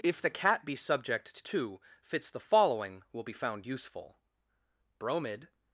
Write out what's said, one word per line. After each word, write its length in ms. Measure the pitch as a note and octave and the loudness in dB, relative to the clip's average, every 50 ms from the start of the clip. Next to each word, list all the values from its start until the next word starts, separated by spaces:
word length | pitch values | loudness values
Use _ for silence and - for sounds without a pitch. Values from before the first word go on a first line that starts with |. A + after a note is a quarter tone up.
| - | 2
If 180 | F3 E3+ - | 2 0 2
the 100 | - D#3+ | -2 -2
cat 340 | - - - G3 A3 - - | -2 2 2 2 2 2 -2
be 100 | C#3 C#3+ | -6 -8
subject 680 | - - - D3+ C3+ B2 - A#2+ A2 - - - - - | -6 0 0 0 0 2 -2 -4 -4 -4 -10 -18 -14 -8
to 340 | - - F3+ B2+ G#2+ F#2+ F#2+ _ - - _ | -2 -2 0 0 -2 -6 -12 _ -20 -20 _
fits 300 | _ - - D#3 - - | _ -4 -4 -4 -4 -6
the 80 | - - | -12 -12
following 640 | - - G#3+ A3 G#3 E3 A#2+ G#2+ G2+ F#2+ F#2+ F#2+ - _ - | 2 6 6 8 8 6 4 0 -2 -6 -8 -12 -18 _ -10
will 80 | A2+ | -8
be 160 | A2 A#2+ A2 | -8 -8 -6
found 300 | - - A#2+ G#2+ G#2 F#2+ | -4 -4 -4 -4 -4 -6
useful: 500 | A#2 C3+ B2+ - - _ F#2 E2+ D2+ - _ _ _ _ _ _ _ _ _ _ _ _ _ _ _ _ | -6 -8 -8 -8 -10 _ -12 -12 -12 -20 _ _ _ _ _ _ _ _ _ _ _ _ _ _ _ _
Bromid. 520 | _ A2 A2+ C#3+ E3+ D3 A#2 G#2 A2 D3 _ _ _ _ _ | _ -2 0 0 0 -2 -4 -6 -8 -12 _ _ _ _ _